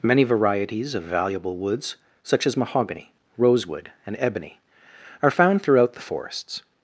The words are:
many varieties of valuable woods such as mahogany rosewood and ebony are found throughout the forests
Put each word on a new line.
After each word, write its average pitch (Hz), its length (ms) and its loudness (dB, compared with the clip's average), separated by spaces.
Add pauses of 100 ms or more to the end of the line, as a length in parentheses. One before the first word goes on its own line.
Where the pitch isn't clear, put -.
many 127 200 4
varieties 110 720 0
of 90 80 -4
valuable 90 540 -4
woods 101 380 -4 (280)
such - 240 0
as 123 100 0
mahogany 110 560 -4 (240)
rosewood 107 540 0 (160)
and 101 140 -8
ebony 101 400 -6 (600)
are 143 100 6
found 190 340 4
throughout 123 320 4
the - 80 -18
forests - 640 -10 (200)